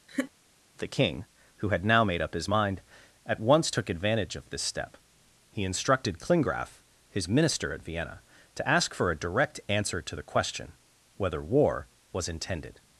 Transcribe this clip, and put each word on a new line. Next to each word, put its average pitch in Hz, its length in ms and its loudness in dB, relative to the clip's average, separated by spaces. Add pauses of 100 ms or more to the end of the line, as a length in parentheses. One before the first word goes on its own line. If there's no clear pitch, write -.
(800)
The - 80 -6
king, 85 380 0 (320)
who 104 120 -2
had 92 160 2
now 113 200 6
made 87 160 0
up 78 140 -4
his 85 140 -4
mind, 98 360 2 (440)
at 110 140 -2
once 143 300 4
took - 220 -2
advantage 98 460 0
of - 140 -12
this 69 120 -6
step. - 340 -6 (540)
He 101 140 -4
instructed 92 540 0
Klinggraf, 90 640 0 (280)
his 90 180 -4
minister 123 440 2
at - 100 -10
Vienna, 80 400 -8 (320)
to 107 140 -4
ask 165 260 2
for 98 160 2
a 80 80 -2
direct 98 500 -2
answer 101 340 -2
to - 140 -10
the - 80 -10
question - 500 -4 (440)
whether 80 260 -2
war 82 440 2 (260)
was 90 160 -4
intended. 80 520 -8 (180)